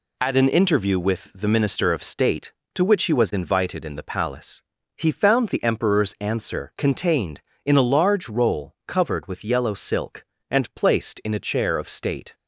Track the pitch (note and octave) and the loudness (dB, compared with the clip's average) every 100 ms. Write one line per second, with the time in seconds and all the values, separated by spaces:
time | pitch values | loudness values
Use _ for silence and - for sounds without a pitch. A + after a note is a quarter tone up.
0 | _ _ C3 C3 C3 E3+ F#3+ C#3+ G2 F#2 | _ _ 0 4 4 4 4 2 2 2
1 | F2+ F#2 - F#2 G#2 A2 G#2+ - F#2 E2 | 2 -2 -6 -4 0 2 2 0 0 0
2 | - - B2+ E2 - _ _ - F#3 G3+ | -4 0 0 0 -8 _ _ -2 2 2
3 | - C#3 G#2+ G2 E2+ F#2 F#2 E2 D2+ D2 | 2 2 2 0 0 0 0 -4 -8 -10
4 | - G2 D#2+ C#2 - - _ _ _ - | -8 -4 -4 -4 -10 -10 _ _ _ -2
5 | D#3+ - G3+ A#3+ A3+ A#2+ A#2 A2+ A2 G#2 | -2 2 4 4 0 -2 -2 0 2 2
6 | G#2 - G#2 A2+ - D#2+ C#2 - C#3+ C3+ | 0 -2 -4 -2 -4 -6 -8 -2 0 0
7 | F3+ D3+ F2 C#2+ _ _ - C#3+ B2 C#3 | 0 0 -2 -8 _ _ 2 2 4 2
8 | F#3+ G3+ - A2 A#2+ D#2 D2 _ - F#3 | 2 0 -4 0 0 0 -6 _ -4 -2
9 | F3+ F2 - F#2 G#2 B2 A#2+ G2 - G2+ | 0 -2 -4 -10 -2 0 0 -2 -2 -2
10 | C#2 - _ _ _ C3+ B2 - G3 G#2+ | -4 -12 _ _ _ -2 -2 0 0 2
11 | - - A2 G#2+ - C3+ G2 D#2+ D#2 - | -2 -6 -4 -4 -2 -2 0 -2 -4 -4
12 | G#2 D2+ - _ | -4 -6 -10 _